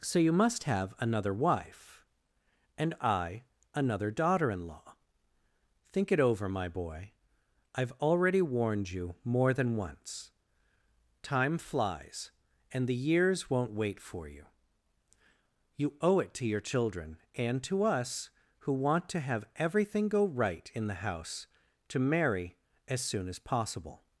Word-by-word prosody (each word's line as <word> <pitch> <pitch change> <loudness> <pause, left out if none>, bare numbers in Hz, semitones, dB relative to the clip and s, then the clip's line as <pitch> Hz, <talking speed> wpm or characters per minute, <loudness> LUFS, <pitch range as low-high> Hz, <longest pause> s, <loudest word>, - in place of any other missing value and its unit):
So 185 - +1
you 165 -1 +6
must 230 +7 +4
have 95 -10 -1
another 110 -5 0
wife, - - -1 0.7
and 155 +2 -1
I 90 +6 0 0.3
another 110 -8 0
daughter 165 - +3
in 90 -5 -4
law. 80 -2 -16 1.0
Think 195 +2 0
it 195 - +5
over, 110 -5 +4
my 95 -1 -3
boy. 90 +2 -8 0.6
I've 130 -2 -1
already 180 +5 +5
warned 115 - 0
you 90 -2 -6
more 125 +2 +4
than 125 -4 +1
once; 90 -10 -7 0.9
time 135 - +1
flies, 75 - -4 0.4
and 130 -1 -1
the 130 - +1
years 170 +7 +3
won't 125 -4 +1
wait 105 -2 -2
for 85 -4 -11
you. 75 0 -18 1.3
You 145 0 -1
owe 180 +3 +6
it - - -2
to 120 - -3
your 105 -1 0
children 90 -12 -2 0.2
and 125 +2 -1
to 195 +9 0
us, 125 - 0 0.3
who 140 - -1
want 150 +6 +2
to 180 - -2
have 120 -8 -3
everything 210 +6 +2
go 205 -1 +4
right 110 - -2
in 110 -2 -3
the 100 -1 -6
house, 85 -6 -5 0.4
to 140 - -1
marry 130 - +2 0.3
as 130 -2 -1
soon 105 -8 -2
as 90 - -8
possible." - - -4
125 Hz, 145 wpm, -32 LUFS, 100-160 Hz, 1.3 s, you